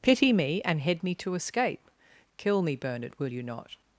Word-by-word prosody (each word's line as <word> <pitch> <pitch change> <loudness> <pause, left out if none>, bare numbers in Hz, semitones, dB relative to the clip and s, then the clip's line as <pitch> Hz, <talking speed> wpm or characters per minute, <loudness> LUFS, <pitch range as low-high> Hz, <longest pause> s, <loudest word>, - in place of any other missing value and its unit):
pity 260 0 +7
me 175 -1 +2
and 165 -4 +1
head 175 +3 0
me 180 -1 -1
to 185 +1 -4
escape. 240 +8 -1 0.5
Kill 205 -2 +2
me, 155 -6 0
Bernard, 125 -2 -7
will 135 -3 -3
you 125 0 -7
not? 120 -1 -10
170 Hz, 195 wpm, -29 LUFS, 135-200 Hz, 0.5 s, pity